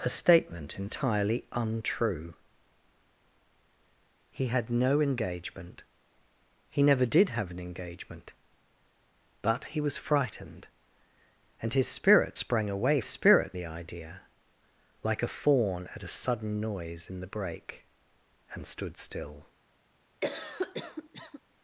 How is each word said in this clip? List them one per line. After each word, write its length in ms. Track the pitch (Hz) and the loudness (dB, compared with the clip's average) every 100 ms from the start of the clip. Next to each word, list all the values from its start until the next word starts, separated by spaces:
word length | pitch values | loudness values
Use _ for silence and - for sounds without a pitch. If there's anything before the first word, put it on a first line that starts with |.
A 60 | - | 0
statement 680 | - - 170 - 85 73 - | 2 6 6 6 -8 -8 -6
entirely 640 | 98 - 131 104 101 120 - | -6 0 2 2 2 0 -2
untrue! 800 | 123 113 113 - - 117 80 85 - _ _ _ _ _ _ _ _ _ _ _ _ _ _ _ _ _ _ _ | -2 -2 -2 -4 0 0 0 -6 -12 _ _ _ _ _ _ _ _ _ _ _ _ _ _ _ _ _ _ _
He 160 | - 127 | -4 0
had 240 | 123 117 | 0 0
no 280 | 120 127 147 | 2 4 4
engagement; 840 | 143 127 101 90 - - 90 - - _ _ _ _ _ _ _ _ | 2 0 -2 -2 -8 -10 -12 -14 -20 _ _ _ _ _ _ _ _
he 100 | - | 2
never 240 | 143 135 | 4 4
did 240 | 127 151 135 | 4 4 4
have 220 | 113 92 | 0 -4
an 80 | 87 | -6
engagement. 760 | 87 87 90 85 - 82 - - _ _ _ _ _ _ _ _ _ _ | -8 -8 -8 -10 -12 -12 -14 -20 _ _ _ _ _ _ _ _ _ _
But 220 | 107 120 | 0 0
he 140 | - 151 | -2 -2
was 160 | 147 - | -2 -4
frightened, 680 | - 147 123 - 87 90 - _ _ _ _ _ _ _ _ _ | 0 0 2 -6 -12 -14 -18 _ _ _ _ _ _ _ _ _
and 120 | 113 | 0
his 140 | 135 127 | 2 2
spirit 520 | - - 202 87 - | 2 6 6 6 -4
sprang 340 | - 117 107 | 0 0 2
away 300 | 98 123 151 - | 0 2 2 0
spirit 520 | - 196 180 80 | 2 6 6 4
the 120 | 90 | -6
idea, 580 | 85 82 82 85 80 90 - _ _ _ _ _ _ _ | -6 -6 -8 -10 -10 -14 -18 _ _ _ _ _ _ _
like 200 | 110 110 | -2 0
a 60 | 120 | -2
fawn 580 | - - 139 104 90 90 | 0 4 4 4 0 -4
at 80 | - | -10
a 60 | 90 | -6
sudden 500 | - - 113 107 104 | -2 -2 0 0 0
noise 500 | 110 98 82 85 - | -2 -2 -4 -8 -8
in 120 | 92 | -8
the 60 | 92 | -6
brake, 600 | 107 92 85 - - _ _ _ _ _ _ _ | -4 -4 -6 -10 -18 _ _ _ _ _ _ _
and 140 | - 71 | -10 -8
stood 300 | - 87 - | -6 -6 -6
still. 500 | - 87 73 73 - _ _ _ _ _ _ _ - - - - 370 - - - - - 330 269 _ _ | -8 -6 -6 -10 -18 _ _ _ _ _ _ _ -6 -6 -10 -6 -4 -4 -8 -12 -12 -18 -16 -18 _ _